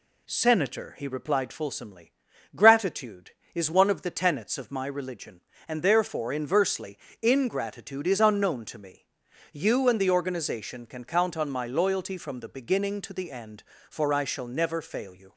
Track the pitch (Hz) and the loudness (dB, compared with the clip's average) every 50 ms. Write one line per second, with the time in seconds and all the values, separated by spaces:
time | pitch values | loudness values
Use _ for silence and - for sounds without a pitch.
0 | _ _ _ _ _ - - - - 240 240 190 143 123 - 120 92 80 - - | _ _ _ _ _ -10 -6 0 4 4 4 4 2 -2 -4 -10 -10 -10 -10 -8
1 | 139 135 120 127 _ - 147 135 131 120 - - 160 143 - - 123 104 95 90 | -6 -6 -6 -6 _ 0 0 0 0 -4 -6 -6 -4 -4 -4 -8 -12 -12 -16 -18
2 | 85 _ _ _ _ _ _ - _ _ - 135 196 220 226 220 220 165 - - | -20 _ _ _ _ _ _ -20 _ _ 0 8 8 8 8 8 2 -4 -4 -6
3 | - 117 98 90 92 - _ _ _ _ _ 170 160 147 160 185 190 202 190 151 | -10 -10 -14 -14 -18 -20 _ _ _ _ _ -4 -4 2 4 4 4 4 2 -2
4 | - 175 - - 185 180 156 123 107 - - 147 120 - 143 131 131 139 135 139 | -4 -8 -6 0 0 0 0 -2 -6 -8 -8 -8 -8 -8 -8 -6 -6 -6 -6 -8
5 | 131 127 123 104 - 107 95 87 _ _ _ - - - 160 160 139 190 214 226 | -8 -8 -10 -12 -14 -18 -18 -20 _ _ _ -20 -10 -8 -6 0 2 4 4 4
6 | 208 - - 127 113 120 139 151 151 135 175 208 - - - - 110 101 101 _ | 2 0 -4 -4 -4 -2 -2 -4 -2 2 4 4 4 4 0 -6 -8 -12 -12 _
7 | - - - _ - 226 262 277 269 247 139 135 117 110 - 123 107 - 135 139 | -20 -20 -12 _ 2 4 4 4 2 0 -2 -2 -4 -4 -8 -12 -12 -10 -8 -4
8 | 147 180 196 175 220 214 208 202 202 190 143 120 110 - - 110 101 95 90 _ | 0 0 4 4 4 4 4 4 0 0 0 -2 -6 -10 -12 -14 -16 -16 -18 _
9 | _ _ _ _ _ _ _ - - - - 143 160 214 240 269 269 247 233 214 | _ _ _ _ _ _ _ -20 -20 -18 -10 0 2 2 4 4 4 4 4 4
10 | 196 185 180 180 160 185 180 170 147 - 131 110 101 - - 120 120 _ - 123 | 4 4 4 2 2 0 -4 -4 -4 -4 -4 -6 -6 -10 -10 -12 -12 _ -12 -12
11 | 123 - 165 170 180 180 - 160 156 143 135 127 123 120 127 151 185 196 190 190 | -12 0 2 2 2 2 0 -2 -2 -2 -2 -4 -4 -2 0 2 2 2 2 -2
12 | 180 - 190 180 - 151 131 123 113 107 _ 135 120 117 185 196 202 202 202 208 | -4 -6 -8 -8 -6 -8 -8 -8 -8 -10 _ -14 -2 0 0 0 0 -2 -4 -6
13 | - - 185 190 185 160 135 123 113 110 107 101 _ _ - - - _ - - | -8 -8 -6 -6 -6 -6 -8 -10 -10 -12 -14 -16 _ _ -20 -20 -20 _ -2 -2
14 | 156 143 143 143 143 - - - 123 120 123 147 165 160 165 165 156 - - 127 | 0 2 2 0 0 -2 -4 -6 -6 -4 0 0 0 0 0 -6 -6 -6 -8 -8
15 | 107 95 92 92 95 95 _ | -8 -8 -14 -18 -20 -20 _